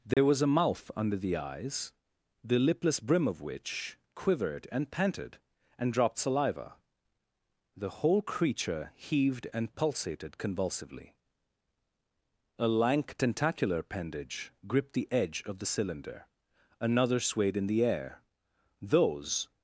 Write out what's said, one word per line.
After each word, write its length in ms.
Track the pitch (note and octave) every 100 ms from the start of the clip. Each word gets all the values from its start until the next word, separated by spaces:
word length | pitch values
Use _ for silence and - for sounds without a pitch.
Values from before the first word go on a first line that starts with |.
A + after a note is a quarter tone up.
There 220 | G#2+ G#2+
was 160 | C#3 C#3
a 60 | C#3+
mouth 420 | D3+ G#3 F#2+ -
under 200 | - G#2+
the 200 | G2+ F#2+
eyes, 580 | E2 C#2+ C2+ B2 C3+ - _ _ _ _ _
the 140 | A2+ B2
lipless 420 | C3 - E3 -
brim 280 | A2+ F3 C3+
of 140 | D2+
which 560 | D2 C2 - - - - _
quivered 520 | - F#3+ D#3+ F2+ D2 -
and 180 | B2+ D3
panted, 480 | - G3 - B1+ - _ _ _ -
and 160 | B2
dropped 240 | A#2 A#2 -
saliva. 580 | C#3 C3+ C3+ D#2 A#1 - _ _ _ _ _ _ _ _ _ -
The 240 | G2 -
whole 200 | D#3 G3+
creature 680 | - - E3 A2 - D#2+ -
heaved 520 | - - D3 C3+ B2 -
and 200 | A#2 A2+
pulsated 600 | - D#3 - F#2 D2+ D#2 -
convulsively. 800 | G#2+ F2+ F#2 - C#2 C2 - _ _ _ _ _ _ _ _ _ _ _ _ _ _ -
A 100 | A2+
lank 480 | A2+ A#2 D3 - -
tentacular 600 | B2+ A2+ D#3 - A2 E2
appendage 720 | - G2 E2 D2 C2+ - - _ G2+
gripped 260 | B2+ C3+
the 140 | C3 -
edge 320 | B2 F2+ -
of 140 | - F#2+
the 80 | G#2
cylinder, 600 | - G2 D2+ C2+ A#1+ - _ _ _ _ _
another 400 | A#2 A#2+ B2+ B2
swayed 360 | - A2+ G2+ G2
in 100 | G2
the 180 | G#2+
air. 380 | A#2 E2 C2 - _ _ _ _ _ _
Those 680 | G#2 D#3+ B2 D2 D2 - - _